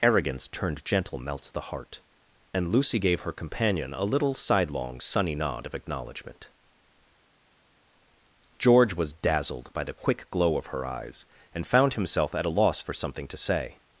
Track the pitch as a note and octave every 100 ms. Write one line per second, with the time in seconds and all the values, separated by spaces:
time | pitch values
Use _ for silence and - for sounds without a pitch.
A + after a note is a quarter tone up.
0 | A#2+ G#2+ D2 C2 - - F#2 D2 - G2+
1 | F#2 C#2 C2 C#2+ - - - C#2 B1 -
2 | _ _ _ _ _ F#2+ F2 A2+ C#3 A2
3 | F2+ F2 F2 - D#2+ - A2+ F2+ C2+ C2+
4 | G2+ C#3 C#3+ C3 - G#2 E2 C#2 B1 B1+
5 | - A2 F2+ D2 D2+ A#1 D2 C#2 D#2+ C#2
6 | A#1+ - - - - _ _ _ _ _
7 | _ _ _ _ _ _ _ _ _ _
8 | _ _ _ _ _ _ B2 B2 A#2 E2+
9 | D#2 D2+ E2+ D#2 C#2+ C2 - - C#2+ -
10 | - B2 - F2+ F2 D2 - C2+ C2 B1
11 | A1+ - - _ _ E2+ D#2+ B2 C#3 A#2+
12 | F2+ - D2+ D#2+ E2 E2+ G#2 D#2 - -
13 | D2+ C2+ C#2+ - - F2 C2 - _ _